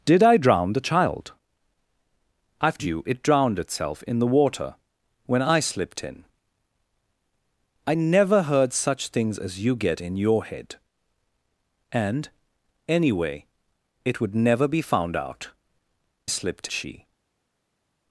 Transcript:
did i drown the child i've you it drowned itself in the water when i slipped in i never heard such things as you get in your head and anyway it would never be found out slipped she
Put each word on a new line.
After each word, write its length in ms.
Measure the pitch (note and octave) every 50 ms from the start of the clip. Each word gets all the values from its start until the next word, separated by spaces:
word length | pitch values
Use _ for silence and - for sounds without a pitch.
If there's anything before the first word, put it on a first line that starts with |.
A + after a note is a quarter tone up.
| _
did 180 | - E3 F#3 A3
i 140 | A#3 A#3
drown 360 | G#3+ C#3 B2+ G#2+ F2 F2+ F#2 G#2+
the 80 | C3
child 520 | - - D#3+ F3+ F3 G#2 D2+ - - - - _ _ _ _ _ _ _ _ _ _ _ _ _ _ _ _ _ _ _ _ _ _ _ _ _
i've 220 | - D#3+ - -
you 200 | G#2 F2+ D#2+ D#2+ -
it 160 | - B2+ C3
drowned 360 | - - D3 C#3 C3+ B2 G#2 F2
itself 440 | E2 - - - D#2+ D2 D#2 - -
in 160 | - A#2+ A#2
the 120 | A#2+ A#2+
water 440 | B2+ D3 D3 C3 - - C#2+ C2+ - _ _ _ _ _ _ _ _ _ _
when 160 | - B2 B2+
i 180 | C3 D#3 E3 D#3+
slipped 440 | D3 - - G2+ F2 - - - -
in 200 | C#2 B1+ - - _ _ _ _ _ _ _ _ _ _ _ _ _ _ _ _ _ _ _ _ _ _ _ _ _ _ _ _ _ _ _ _
i 80 | C#3+ D#3
never 500 | E3 D#3+ D#3+ E3+ G3 G3+ F#3 G#3+ G3+ E3+
heard 280 | C#3+ D3 C3+ C3+ B2+
such 360 | - - - D3 C#3 - - -
things 300 | - B2 A2+ A2 G#2 -
as 260 | - F2+ F2+ F#2+ G#2
you 120 | B2 C3
get 260 | A2+ G#2 F2 D#2+ D#2
in 160 | F2 F2 F#2
your 280 | G2 G2+ A2 A2+ G#2+ -
head 320 | - F2 B1+ A#1 _ - _ _ _ _ _ _ _ _ _ _ _ _ _ _ _ _ _ _ _ _ _ _ _
and 380 | - A#2+ G#2+ G2 A2 D3 D3 - _ _ _ _ _ _ _ _ _ _ _ -
anyway 580 | D#3+ E3+ E3+ C#3 G#2+ F2 E2+ D2+ C#2+ D2 _ _ _ _ _ _ _ _ _ _ _ _ _
it 160 | B2+ B2 -
would 140 | A#2+ G2 G2+
never 340 | A2+ A#2 A#2 A#2+ A#2 C#3+ C#3
be 140 | D#3 D#3+
found 340 | D3+ - - G2 E2+ E2+ E2+
out 340 | D#2 C#2 C2 B1+ _ - - _ _ _ _ _ _ _ _ _ _ _ _ _ _ _
slipped 440 | - - - - F#2 E2 - - -
she 360 | - - - D2 - D#2+ _ _ _ _ _ _ _ _ _ _ _ _ _ _ _ _ _ _ _ _ _ _